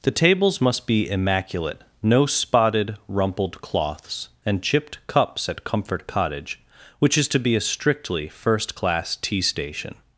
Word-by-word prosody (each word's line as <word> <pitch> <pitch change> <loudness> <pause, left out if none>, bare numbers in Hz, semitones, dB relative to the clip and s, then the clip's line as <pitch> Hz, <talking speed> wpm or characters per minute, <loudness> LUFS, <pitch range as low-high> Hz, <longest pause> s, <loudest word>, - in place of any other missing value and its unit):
The 135 - +2
tables 190 +4 +4
must 125 -1 +1
be 110 -2 +2
immaculate; 95 -3 -2 0.2
no 120 +6 +5
spotted, 110 -7 +2
rumpled 95 -1 -2
cloths 75 +1 -4 0.2
and 100 -3 0
chipped 150 +5 0
cups - - +1
at - - -7
Comfort - - -4
Cottage, - - -3 0.4
which 145 +1 +4
is 145 - +3
to 140 - +2
be 120 -2 +2
a 110 - +1
strictly 100 - -1
first 110 +5 -1
class 85 0 -1
tea 100 -2 -2
station. 75 -4 -2
110 Hz, 145 wpm, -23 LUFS, 95-140 Hz, 0.4 s, no